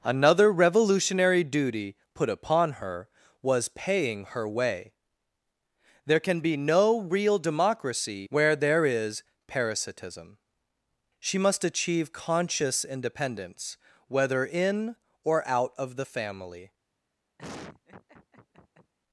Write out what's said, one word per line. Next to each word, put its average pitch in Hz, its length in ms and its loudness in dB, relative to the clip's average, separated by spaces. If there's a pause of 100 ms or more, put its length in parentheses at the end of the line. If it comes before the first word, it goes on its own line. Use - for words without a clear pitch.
Another 156 480 6
revolutionary 185 920 4
duty 123 520 -2 (200)
put 147 120 0
upon 156 460 0
her 95 340 -8 (360)
was 127 260 0
paying 127 560 -2
her 110 240 -6
way. 107 440 -4 (1120)
There 156 120 4
can 175 200 0
be 156 180 0
no 185 420 4
real 202 380 0
democracy 151 960 -2
where 151 240 4
there 147 300 2
is 110 360 0 (240)
parasitism. 98 960 -6 (800)
She - 180 -4
must 190 260 2
achieve 170 500 -2
conscious 165 680 -2
independence 120 920 -8 (300)
whether 131 380 0
in 202 500 -2 (280)
or 156 240 0
out 127 300 0
of 127 180 -8
the 131 100 -6
family. 95 680 -8 (2500)